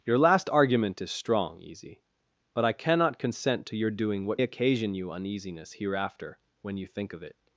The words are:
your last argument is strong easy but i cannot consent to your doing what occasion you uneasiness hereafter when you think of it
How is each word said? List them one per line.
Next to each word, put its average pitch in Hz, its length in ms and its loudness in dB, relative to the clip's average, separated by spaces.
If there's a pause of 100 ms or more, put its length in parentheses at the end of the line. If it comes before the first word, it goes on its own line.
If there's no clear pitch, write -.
your 117 120 4
last 170 320 6
argument 127 520 4
is 90 100 -8
strong 90 500 -2
easy - 400 -18 (520)
but 117 120 2
i 113 80 2
cannot 165 460 2
consent 120 480 0
to 110 100 -8
your 110 140 0
doing 104 340 -2
what 110 160 -2
occasion 120 540 0
you 92 160 -6
uneasiness 92 640 -8
hereafter 98 640 -6 (220)
when 98 160 -8
you 95 100 -8
think 101 260 -10
of 80 100 -14
it 76 120 -16 (220)